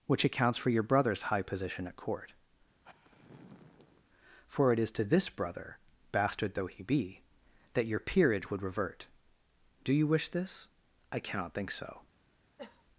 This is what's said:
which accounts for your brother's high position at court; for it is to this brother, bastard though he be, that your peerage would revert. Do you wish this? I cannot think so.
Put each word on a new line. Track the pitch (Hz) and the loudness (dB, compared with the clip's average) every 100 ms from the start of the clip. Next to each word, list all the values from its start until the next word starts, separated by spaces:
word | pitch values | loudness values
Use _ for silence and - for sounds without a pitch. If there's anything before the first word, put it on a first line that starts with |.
| - | 0
which | 135 | 2
accounts | 139 - 123 120 | 2 4 2 2
for | 135 | 2
your | 113 | 2
brother's | 110 135 127 98 | 4 4 4 0
high | - 104 | 0 -2
position | - 95 92 - 90 | 0 -4 -4 -6 -8
at | |
court; | - - 98 - - _ _ _ _ - - _ _ - - 175 - - - - _ _ _ - - _ | -8 -6 -6 -8 -20 _ _ _ _ -20 -20 _ _ -20 -20 -20 -20 -20 -20 -20 _ _ _ -20 -20 _
for | - 135 | 2 4
it | 117 | 4
is | 110 | 2
to | - | 0
this | 104 170 - | 2 2 2
brother, | - 87 87 - - _ _ _ | -2 -6 -6 -14 -18 _ _ _
bastard | 101 101 - 104 | 0 0 0 -4
though | 98 92 | -2 -6
he | - | -8
be, | 98 139 92 - _ _ _ _ _ | -2 0 0 -10 _ _ _ _ _
that | - 113 | -2 0
your | 107 | -4
peerage | - 196 151 101 - | 0 4 4 4 -2
would | 101 | -4
revert. | 95 92 92 - - _ _ _ _ _ _ _ | -4 -2 -4 -6 -20 _ _ _ _ _ _ _
Do | - | 0
you | 147 151 | 2 4
wish | 156 - | 0 0
this? | 175 185 - - _ _ _ _ | -6 -6 -10 -14 _ _ _ _
I | 123 | -8
cannot | - 104 85 | -4 -6 -4
think | - 95 | -6 -6
so. | - - - _ _ _ _ _ _ 277 _ _ | -6 -8 -14 _ _ _ _ _ _ -18 _ _